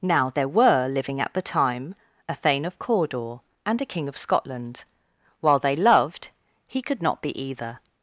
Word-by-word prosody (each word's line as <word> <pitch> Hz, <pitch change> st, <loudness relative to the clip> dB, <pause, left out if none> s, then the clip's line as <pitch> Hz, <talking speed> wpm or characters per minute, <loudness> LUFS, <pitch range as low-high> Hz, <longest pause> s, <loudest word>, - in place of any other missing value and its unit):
Now 170 Hz, -9 st, +2 dB
there 135 Hz, +1 st, -1 dB
were 140 Hz, -, +5 dB
living 135 Hz, +1 st, -3 dB
at -, -, -2 dB
the 185 Hz, -, -1 dB
time 135 Hz, +2 st, 0 dB, 0.3 s
a 165 Hz, -, -3 dB
Thane 145 Hz, 0 st, +1 dB
of 180 Hz, +1 st, -7 dB
Cawdor 130 Hz, -, -2 dB, 0.2 s
and 225 Hz, +4 st, 0 dB
a -, -, -1 dB
King 165 Hz, -, -6 dB
of 140 Hz, -, -9 dB
Scotland. 120 Hz, -2 st, -2 dB, 0.6 s
While 145 Hz, -3 st, +5 dB
they 140 Hz, 0 st, +1 dB
loved, 220 Hz, +9 st, +4 dB, 0.4 s
he 260 Hz, -, -4 dB
could 275 Hz, -, -4 dB
not 160 Hz, -, 0 dB
be 145 Hz, -, -5 dB
either. 125 Hz, -3 st, -8 dB
140 Hz, 180 wpm, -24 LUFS, 130-180 Hz, 0.6 s, were